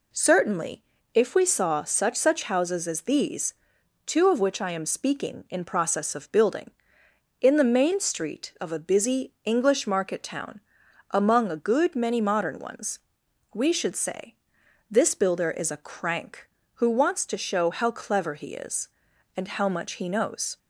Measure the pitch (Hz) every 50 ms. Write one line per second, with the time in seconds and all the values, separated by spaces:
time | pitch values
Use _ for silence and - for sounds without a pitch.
0 | _ _ _ - - - 320 381 - 220 208 170 - - - _ _ _ _ _
1 | _ _ _ 226 254 - - 370 370 359 - - 196 165 151 151 151 - - -
2 | 196 220 247 - - 311 311 - - - 202 180 180 175 180 175 170 170 165 156
3 | - - 277 294 202 - - - - - _ _ _ _ _ _ _ _ _ _
4 | _ - - 311 359 392 359 240 196 190 185 - 202 180 170 165 160 - - -
5 | - 269 285 277 - - - - - _ - 180 175 - - 180 165 170 - 160
6 | 156 - - 147 - _ - 202 226 190 - - - - _ _ _ _ _ _
7 | _ _ _ _ _ _ _ _ - 254 294 302 285 233 240 254 269 320 381 392
8 | - - - - 165 147 - - - - _ - 185 160 160 156 160 - 190 208
9 | 202 254 262 262 262 - _ _ _ 214 226 247 247 277 277 277 - 214 196 190
10 | 190 - 185 - - - - 147 - - - - _ _ _ _ _ _ _ -
11 | _ _ - 202 202 214 226 240 233 185 160 156 _ 196 226 294 339 349 - 247
12 | 233 233 240 233 220 202 208 214 190 156 - - - - - - 220 - - -
13 | _ _ _ _ _ _ _ _ _ _ _ 202 254 320 349 - - 185 - -
14 | - 185 - - - 233 _ _ _ _ _ _ _ _ _ _ _ _ 202 226
15 | 330 330 - _ 214 185 175 175 175 165 - - 170 - 151 - _ - - -
16 | - 170 170 165 - - - - - _ _ _ _ _ _ _ 240 233 226 233
17 | 285 339 381 - - - - 196 - - 202 180 170 170 170 - 233 233 233 -
18 | - - 214 196 170 165 147 - - - - - - - - - - _ _ _
19 | _ _ _ _ _ _ _ - 185 180 - - 202 196 185 170 - - - -
20 | 196 180 185 220 196 110 - - - - - _ _